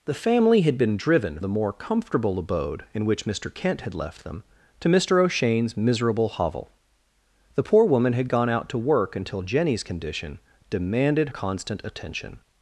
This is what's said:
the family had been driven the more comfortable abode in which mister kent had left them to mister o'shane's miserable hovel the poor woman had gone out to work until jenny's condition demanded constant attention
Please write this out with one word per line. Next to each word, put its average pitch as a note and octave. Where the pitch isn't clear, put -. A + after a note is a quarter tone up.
the -
family A3+
had D3
been G#2+
driven G2
the F#2+
more G#2
comfortable A#2
abode D#2
in G#2+
which G#2+
mister -
kent -
had -
left D2+
them D#2+
to -
mister F3+
o'shane's A#2
miserable A2+
hovel D#2+
the C#3
poor G#3+
woman B2+
had B2+
gone A#2+
out A#2
to B2+
work A#2
until F#2+
jenny's A#2+
condition D#2
demanded C3
constant G2
attention -